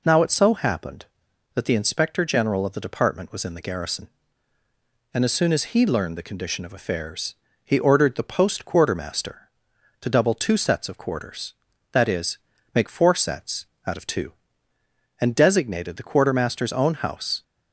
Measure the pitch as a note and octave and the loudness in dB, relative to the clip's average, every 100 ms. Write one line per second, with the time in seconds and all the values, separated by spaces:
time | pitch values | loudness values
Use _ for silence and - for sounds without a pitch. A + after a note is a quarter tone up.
0 | E3 D#3+ E3 - G3+ A3 C3 E2 - C#2 | 6 4 4 4 4 4 -2 -2 -8 -14
1 | - _ _ _ _ - - A2+ G2 - | -20 _ _ _ _ -4 0 0 0 -2
2 | D#3+ - E3 B2+ A2 G2 G2 G#2+ - - | -2 -2 0 0 0 0 -2 -6 -10 0
3 | A#2 - F#2 - F#2+ E2+ - F#2 E2+ - | 0 0 -10 -8 -8 -8 -8 -8 -6 -8
4 | - _ _ _ _ _ _ _ _ _ | -12 _ _ _ _ _ _ _ _ _
5 | _ B2+ B2 - E3+ D#3 - A#3 A#3+ A2+ | _ 0 0 2 2 0 0 2 4 2
6 | F2 E2 - F#2 F#2 - E2+ F2+ - E2+ | 0 -6 -10 -8 -6 -8 -10 -10 -6 -6
7 | D#2 E2 - - _ _ _ C#3+ C#3+ C#3+ | -6 -10 -12 -12 _ _ _ 2 4 4
8 | C#3+ - - - G3 - - F3+ C#3+ F2 | 4 0 -6 0 0 0 0 2 2 0
9 | D2 - - - _ _ _ _ _ _ | -6 -8 -10 -14 _ _ _ _ _ _
10 | B2+ B2 A2+ A2+ - G#3+ - G#2+ - - | 2 4 4 0 0 0 2 0 -2 -10
11 | - E2 - - - _ _ _ _ B2+ | -8 -8 -10 -14 -16 _ _ _ _ 0
12 | A2 F2+ E2+ - _ _ _ B2 G#2+ - | 2 0 -4 -10 _ _ _ 0 0 4
13 | E3+ F3 - C#2 - - - _ - F2 | 4 4 -4 -6 -10 -12 -14 _ -8 -8
14 | - - C#2+ _ _ _ _ _ _ _ | -6 -8 -8 _ _ _ _ _ _ _
15 | _ _ A#2+ A#2 D#3+ G3 B2 F2 F2 F2+ | _ _ -2 4 4 4 -2 -6 -6 -10
16 | - D3 C#3 C3 A#2+ - A#2+ B2+ D3 D#3 | -2 2 2 2 -2 -2 -4 0 0 0
17 | - - - - _ _ _ | -6 -6 -8 -10 _ _ _